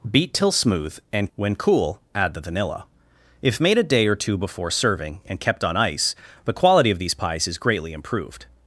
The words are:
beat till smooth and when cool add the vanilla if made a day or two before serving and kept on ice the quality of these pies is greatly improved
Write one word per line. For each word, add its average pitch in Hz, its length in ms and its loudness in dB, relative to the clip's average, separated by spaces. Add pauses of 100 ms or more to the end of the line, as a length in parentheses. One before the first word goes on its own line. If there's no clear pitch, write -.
beat 147 240 2
till 196 180 2
smooth 85 460 0 (160)
and 101 220 -2
when 101 220 -2
cool 110 420 2 (160)
add 92 200 0
the 85 60 -8
vanilla 85 440 -6 (560)
if 117 180 2
made 196 180 4
a 240 60 4
day 123 240 4
or 104 80 2
two 101 220 -2
before 90 340 -6
serving 82 560 -2
and 92 140 -8
kept - 240 -2
on 85 100 -2
ice 92 400 -2 (300)
the - 80 -2
quality 180 360 6
of 92 100 2
these 87 140 -4
pies 85 360 -4
is 82 100 -8
greatly 85 320 -2
improved 78 540 -8 (220)